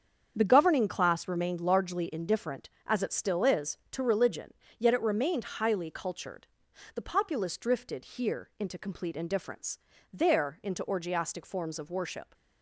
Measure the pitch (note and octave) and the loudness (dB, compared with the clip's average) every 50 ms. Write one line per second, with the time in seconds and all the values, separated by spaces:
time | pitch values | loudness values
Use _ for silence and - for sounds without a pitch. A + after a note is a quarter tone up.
0 | _ _ _ _ _ _ _ G#3 G#3+ F3+ B3+ C#4+ D4+ F4+ D#4+ C4+ A3 F#3+ - - | _ _ _ _ _ _ _ 0 4 8 8 8 8 8 4 4 2 0 2 2
1 | F3+ F3 E3+ E3+ - - F3+ F3 F3 F3+ F3+ E3 E3+ F3 F#3 F#3+ F#3+ F3 F3+ F3 | 4 4 4 2 -2 -4 -2 -2 0 -2 -2 -2 2 4 4 4 2 0 -4 -4
2 | E3+ - - E3 E3 E3 G#3+ G#3+ - D#3+ C#3 - - - _ _ _ - A3 F3+ | -4 -4 -4 -6 0 0 0 0 0 -8 -8 -8 -12 -20 _ _ _ -2 -2 0
3 | F#3 - - - - G3+ F3 F3 G#3 C4+ A3 D#3 D3 - - _ _ _ - - | 0 -4 -4 -4 -2 -2 0 2 2 2 2 2 -2 -6 -10 _ _ _ -6 -2
4 | C4 B3 G#3+ G#3+ A#3+ A#3+ E3 - - - - _ _ - - _ A3 A#3 A#3+ - | 0 2 4 4 4 2 2 -4 -12 -14 -20 _ _ -20 -10 _ 2 2 2 4
5 | - A3 G#3 G#3 B3+ E4+ F#4 B3+ G3 - - - A3 A#3 A3 F#3 E3+ D#3 _ - | 0 0 0 0 0 0 0 -2 -4 -6 -6 -2 0 0 2 0 -2 -6 _ -6
6 | - F#3 F3+ - - A2 D#2+ - - _ _ _ _ _ _ - - - _ - | -6 -6 -6 -6 -10 -12 -12 -14 -20 _ _ _ _ _ _ -20 -20 -10 _ -10
7 | G3+ - - F#4 G#4+ - D#4+ A#3+ F#3+ F3 - - - A#3 B3 A#3 - - D#3+ C3 | -10 -2 0 0 0 0 -2 -2 -2 -4 -4 -4 0 0 0 0 0 -8 -10 -10
8 | - - - - B3 G#3+ D#3 A2+ F2+ _ _ _ D3+ D#3 - D#3+ - G3+ F3 - | -10 -12 -8 -4 -2 -2 -2 -4 -8 _ _ _ -6 -6 -6 -8 -8 -8 -6 -4
9 | F#3 E3+ - D#3 E3+ E3 G3 F#3 - - A2 _ - - - _ _ _ _ - | -6 -6 -4 -4 -4 -2 -2 -2 -2 -6 -12 _ -10 -10 -10 _ _ _ _ -20
10 | _ _ - F#3 D#4+ F4+ C4+ E3+ D3 C#3 D#3 _ - G#3 F3+ - - - G3 F3+ | _ _ -4 0 2 4 4 4 2 -2 -6 _ -6 -6 -4 -4 -2 -2 -2 -2
11 | E3 F3 F3+ E3+ E3 - - E3 - - - F#3 E3+ D#3+ D#3 - D3 D#3+ F3 F#3 | -2 -2 -2 -2 -2 -2 -6 -10 -10 -6 -6 -4 -4 -4 -6 -8 -8 -6 -4 -4
12 | F3+ - - - - _ _ _ _ _ _ _ | -4 -4 -6 -10 -12 _ _ _ _ _ _ _